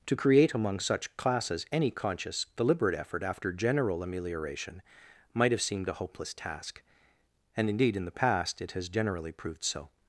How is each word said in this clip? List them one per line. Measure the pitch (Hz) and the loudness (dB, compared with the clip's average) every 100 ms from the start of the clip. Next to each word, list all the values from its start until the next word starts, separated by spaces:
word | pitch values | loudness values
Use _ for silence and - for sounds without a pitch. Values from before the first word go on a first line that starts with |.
| - | 0
To | |
create | 135 139 135 156 | 2 8 8 8
among | 120 107 95 | 4 0 -2
such | - 107 - - | 0 -2 -2 -2
classes | 131 123 - 85 - | 0 0 -2 -6 -2
any | 156 139 | 0 0
conscious, | - 104 90 92 - - - | 0 -4 -4 -6 -8 -8 0
deliberate | 120 165 104 78 | 2 4 2 0
effort | 78 85 | -4 -4
after | 92 90 98 | -4 -2 -4
general | 90 113 143 117 85 | 0 0 2 0 -2
amelioration | 90 90 87 82 76 71 - 90 - - - - _ | -4 -4 -4 -4 -6 -8 -10 -14 -20 -20 -20 -20 _
might | 113 120 | 2 2
have | 113 | 2
seemed | - 101 92 | 0 -2 -4
a | |
hopeless | 87 90 - - | -4 -8 -8 -10
task, | - - 76 - - _ _ _ _ _ _ _ - | -8 -10 -10 -12 -16 _ _ _ _ _ _ _ -2
and | 110 | 0
indeed | 104 127 101 | 2 2 2
in | 87 | -6
the | |
past | - 127 95 87 - | 0 2 2 -2 -6
it | 90 | -8
has | 92 87 | -6 -4
generally | 104 110 87 80 | -2 0 -2 -6
proved | 80 82 78 | -8 -10 -6
so. | - - 71 _ | -6 -6 -12 _